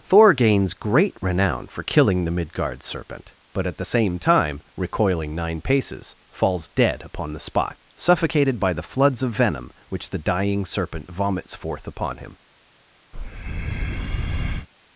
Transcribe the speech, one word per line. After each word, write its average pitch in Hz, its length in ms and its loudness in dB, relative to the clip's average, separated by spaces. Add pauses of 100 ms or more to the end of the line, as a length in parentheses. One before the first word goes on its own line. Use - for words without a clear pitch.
Thor 208 300 8
gains 107 400 4
great 131 480 2
renown 87 460 0
for - 160 -10
killing 95 420 4
the 82 60 -2
Midgard 80 520 -4
serpent, - 500 -10 (200)
but 92 140 -2
at 87 100 -4
the - 80 -4
same 101 340 2
time, 85 440 2 (140)
recoiling 87 600 0
nine 82 260 -4
paces, - 540 -2 (140)
falls 92 380 -2
dead - 340 0
upon 78 320 -8
the 78 60 -8
spot - 360 -2 (200)
suffocated 143 640 2
by 95 140 2
the 78 100 -4
floods 135 400 0
of 127 80 0
venom 90 400 0 (200)
which - 180 -6
the 92 100 -4
dying 98 460 0
serpent - 480 -4
vomits 98 420 -2
forth - 320 -8
upon 73 300 -6
him. - 220 -16 (2500)